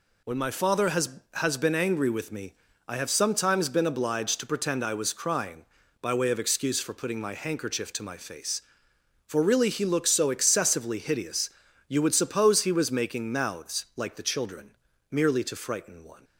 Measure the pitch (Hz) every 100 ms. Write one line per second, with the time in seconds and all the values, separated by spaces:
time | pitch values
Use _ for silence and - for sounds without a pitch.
0 | _ _ - 127 131 - 185 196 196 165
1 | 139 131 _ - 160 135 156 160 190 170
2 | 131 113 - 104 98 _ _ _ - 120
3 | 135 - 214 208 185 190 151 165 165 127
4 | 120 113 110 - 135 143 151 131 113 107
5 | 107 - 165 156 98 82 - _ _ _
6 | 120 123 127 113 107 - 135 123 - -
7 | 127 113 104 98 160 156 117 - 101 -
8 | 101 87 - 78 - - _ _ _ _
9 | _ _ _ 151 165 254 233 - 196 170
10 | - - 147 127 - 208 180 151 117 107
11 | - 135 82 - - _ _ _ _ 139
12 | 156 - 170 196 214 202 185 170 131 127
13 | 120 123 113 131 123 87 - - - -
14 | 110 - - 143 110 85 69 _ _ _
15 | _ 139 156 127 117 101 - 107 - 85
16 | 80 - _